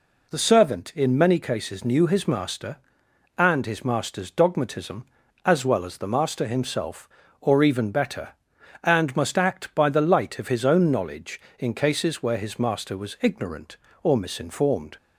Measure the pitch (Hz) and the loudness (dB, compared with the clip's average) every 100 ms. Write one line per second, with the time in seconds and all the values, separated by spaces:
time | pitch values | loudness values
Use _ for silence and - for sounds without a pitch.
0 | _ _ _ 156 - 226 175 95 - 160 | _ _ _ -6 4 6 6 2 -8 0
1 | 131 131 175 175 - 113 - 95 120 135 | 2 4 4 4 0 -6 -6 -6 -2 2
2 | 170 196 - 113 92 - 101 - _ _ | 2 2 0 -4 -4 -8 -10 -12 _ _
3 | _ _ _ - 175 151 113 104 127 117 | _ _ _ 0 2 2 -2 -4 -2 -2
4 | - - 92 - 175 175 123 - 87 95 | -4 -10 -8 2 2 2 -6 -8 -10 -14
5 | - _ _ _ - 160 127 110 87 - | -16 _ _ _ 2 2 2 0 0 -8
6 | 95 123 156 - 131 127 123 - 82 - | -2 0 -2 -4 -4 -2 -2 -4 -6 -10
7 | - _ _ _ - 139 151 127 107 143 | -20 _ _ _ 2 4 4 2 -2 -2
8 | 139 - 78 _ _ _ - - - 165 | -4 -6 -14 _ _ _ -20 -4 2 2
9 | 156 139 139 190 185 - - - 147 147 | 2 0 0 2 0 -2 -6 0 2 2
10 | 151 175 101 - 107 120 131 175 170 120 | 4 2 2 -10 -4 0 4 4 4 2
11 | 85 78 85 - - _ 123 110 147 147 | -2 -10 -14 -18 -20 _ -6 0 0 0
12 | 170 147 120 113 107 - 120 104 - 95 | -4 -2 -4 -2 -4 -4 -2 -2 -8 -10
13 | 101 - 247 - 92 78 - - _ _ | -10 -2 -2 -2 -8 -8 -16 -20 _ _
14 | 180 127 87 - 85 - 143 101 76 - | 0 0 -2 -10 -12 -2 -2 -2 -6 -18
15 | _ | _